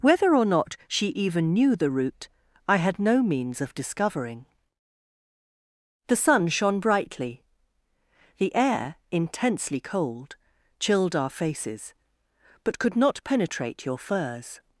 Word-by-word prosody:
Whether 340 +5 +6
or 240 -4 +5
not 170 -6 +1
she 205 - 0
even 170 -5 0
knew 255 +4 +5
the 150 -8 0
route 130 0 -3 0.4
I 200 +1 +6
had 190 0 0
no 225 +5 +4
means 130 - -2
of 140 - -6
discovering. 135 - -4 1.6
The 245 - +4
sun 265 - +5
shone 200 +4 +2
brightly; 135 - -1 0.9
the 190 - -1
air, 235 - +1 0.2
intensely 170 - -1
cold, 135 - -5 0.4
chilled 190 -5 +2
our 135 -4 0
faces, 135 - -6 0.7
but - - -3
could 235 -2 0
not 270 +4 +3
penetrate 170 - -2
your 130 -2 -4
furs. 130 -13 -5
175 Hz, 125 wpm, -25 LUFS, 135-220 Hz, 1.6 s, Whether